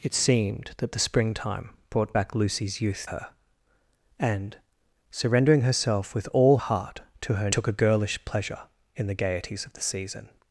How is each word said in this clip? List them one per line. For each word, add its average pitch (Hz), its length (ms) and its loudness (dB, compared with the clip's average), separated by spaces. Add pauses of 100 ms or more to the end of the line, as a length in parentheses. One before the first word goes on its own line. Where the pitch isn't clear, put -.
It - 120 -4
seemed 110 640 0
that - 160 -6
the 110 60 -6
springtime 107 720 -2 (180)
brought 110 260 -2
back 101 220 0
Lucy's 104 460 -2
youth 104 260 -4
her; - 260 -10 (880)
and, 104 400 -2 (520)
surrendering 131 520 4
herself 117 520 0
with 104 200 -4
all 131 240 8
heart 98 460 -4 (200)
to 110 140 0
her 101 140 0
took 107 180 0
a 113 60 0
girlish 107 520 2
pleasure - 340 -6 (360)
in 107 120 -4
the 98 80 -2
gaieties 92 500 -4
of - 80 -18
the - 80 -14
season. 101 480 -8 (220)